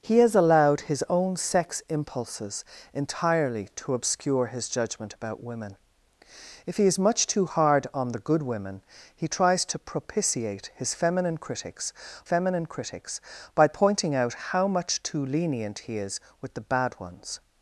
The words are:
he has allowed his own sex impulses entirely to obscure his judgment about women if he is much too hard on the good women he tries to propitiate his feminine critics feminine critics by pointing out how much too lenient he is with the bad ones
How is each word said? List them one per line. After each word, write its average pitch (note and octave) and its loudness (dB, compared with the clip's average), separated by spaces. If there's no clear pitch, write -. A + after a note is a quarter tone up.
he A3 2
has A#3 6
allowed D#3+ 6
his - -2
own F#3 0
sex - -2
impulses B2+ -6
entirely C#3 0
to - -4
obscure B2+ 0
his B2 -8
judgment A2+ -4
about A2 -10
women A2+ -10
if F3+ -6
he G#3 6
is F3+ 4
much G3 2
too G3 2
hard D3 4
on B2+ -2
the A#2 -4
good D#3 2
women G2 -6
he D#3+ -4
tries F3+ 2
to - -8
propitiate - -4
his - -4
feminine F3 0
critics - -8
feminine F3 0
critics - -10
by D#3 8
pointing G3 2
out B2 2
how F#3 0
much F3+ -2
too C#3+ -4
lenient C3 -2
he A2+ -6
is G2 -6
with C3 -10
the A#2+ -8
bad B2+ 0
ones F2 -12